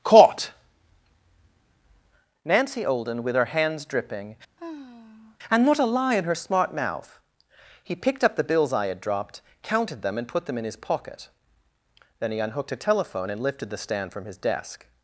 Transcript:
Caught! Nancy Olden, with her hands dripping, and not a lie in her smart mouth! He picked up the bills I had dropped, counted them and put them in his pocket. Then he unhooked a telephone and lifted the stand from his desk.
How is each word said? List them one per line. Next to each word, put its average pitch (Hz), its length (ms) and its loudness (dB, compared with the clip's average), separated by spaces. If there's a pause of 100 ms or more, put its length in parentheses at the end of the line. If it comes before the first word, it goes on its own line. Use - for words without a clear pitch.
Caught! - 480 8 (1900)
Nancy 233 420 0
Olden, 120 360 -2
with 120 140 -2
her 127 100 4
hands 156 400 -2
dripping, 110 500 -6 (1160)
and 233 140 4
not 294 140 4
a 294 60 2
lie 254 300 0
in 190 100 0
her 170 100 0
smart - 400 -2
mouth! 110 460 -6 (640)
He 175 100 -8
picked 262 300 -2
up 233 120 2
the - 80 0
bills 156 280 2
I 104 140 0
had 90 140 -4
dropped, 101 420 -4 (200)
counted 214 400 -4
them 98 140 -4
and 120 100 -6
put 170 200 -4
them 123 120 -6
in 113 60 -6
his 107 120 -8
pocket. - 520 -8 (920)
Then 110 140 -4
he 110 60 -4
unhooked 110 340 -4
a 131 40 -4
telephone 170 520 -2
and 104 140 -6
lifted 135 280 -4
the 101 80 -8
stand 98 340 -6
from 98 120 -12
his 95 140 -14
desk. - 500 -6 (160)